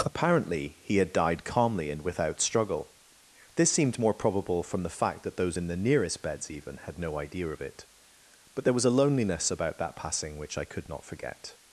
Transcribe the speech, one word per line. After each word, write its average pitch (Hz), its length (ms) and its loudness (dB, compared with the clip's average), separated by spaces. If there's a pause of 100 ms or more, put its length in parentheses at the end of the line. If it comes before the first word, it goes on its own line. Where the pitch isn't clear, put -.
Apparently 87 760 2
he - 160 2
had 92 160 4
died 85 320 4
calmly 107 460 2
and 73 100 -4
without 80 380 -2
struggle; 95 540 0 (600)
this 165 160 4
seemed 135 280 2
more 110 140 4
probable 95 500 0
from 92 200 -2
the 87 60 -4
fact 90 340 -2
that - 140 -6
those 90 200 0
in 87 120 -2
the 87 100 -4
nearest 113 440 0
beds, 73 280 -8
even, 71 280 -12
had 73 200 -12
no 78 220 -4
idea 82 280 -6
of 76 140 -8
it; - 240 -12 (720)
but - 80 -4
there 127 100 4
was 120 120 2
a 127 40 6
loneliness 123 600 2
about 82 260 -2
that 80 180 -6
passing 76 420 -6
which 73 200 -8
I 71 80 -4
could - 220 -10
not 71 160 -10
forget. - 520 -12 (180)